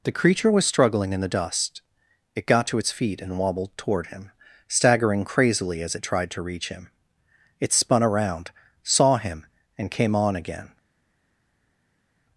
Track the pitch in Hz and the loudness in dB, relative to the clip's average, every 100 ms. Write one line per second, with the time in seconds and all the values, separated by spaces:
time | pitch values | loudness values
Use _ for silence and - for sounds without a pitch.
0 | - - 175 185 226 202 - - 123 104 | -4 2 2 4 2 2 2 4 4 4
1 | 98 95 95 101 85 - - - _ _ | 0 -2 0 -2 -2 -4 -6 -8 _ _
2 | _ _ _ - - 117 - 117 - - | _ _ _ -10 2 2 4 -2 -4 -4
3 | 117 92 92 92 95 90 95 - - 95 | -4 -4 -6 -2 -2 -2 -6 -8 -2 -2
4 | 82 95 98 _ - - _ - 131 117 | -4 -14 -18 _ -20 -20 _ 2 4 4
5 | 113 101 95 - 123 104 92 85 85 85 | 2 0 0 2 2 2 -4 -6 -6 -8
6 | - 95 87 - 87 90 - 90 90 _ | -4 -4 -4 -8 -8 -8 -10 -12 -18 _
7 | _ _ _ _ _ _ 123 - - 120 | _ _ _ _ _ _ -2 -2 2 2
8 | 113 104 104 82 87 _ _ _ - - | 4 2 0 -4 -10 _ _ _ -2 4
9 | 135 123 101 80 - _ _ - 98 - | 4 4 -2 -10 -14 _ _ -10 -8 0
10 | 113 104 104 92 - 82 - _ _ _ | 0 2 0 -2 -6 -12 -14 _ _ _
11 | _ _ _ _ _ _ _ _ _ _ | _ _ _ _ _ _ _ _ _ _
12 | _ _ _ | _ _ _